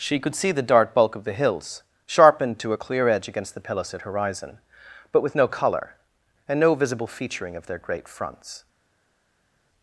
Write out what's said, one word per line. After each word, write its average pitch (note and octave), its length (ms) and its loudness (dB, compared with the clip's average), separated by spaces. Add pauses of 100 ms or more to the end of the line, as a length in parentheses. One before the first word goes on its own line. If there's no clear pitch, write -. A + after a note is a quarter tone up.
She D3 180 -4
could C#3+ 140 -4
see - 180 -2
the C#3 120 -2
dark A#2 320 4
bulk A2 180 4
of G2+ 120 -14
the G#2 80 -6
hills, G2+ 500 -4 (240)
sharpened D3 500 6
to A2 160 -4
a G#2+ 40 0
clear B2+ 340 -2
edge G2+ 180 0
against G2+ 280 -10
the G2 60 -14
pellucid F#2+ 420 -8
horizon, G2 580 -8 (500)
but D3+ 120 4
with C#3+ 120 -4
no C3 140 4
colour, - 480 -2 (500)
and D3 140 -2
no D#3+ 160 4
visible A#2+ 320 -2
featuring F2+ 480 -10
of E2 100 -14
their F2 120 -8
great - 280 -8
fronts. - 560 -12 (1200)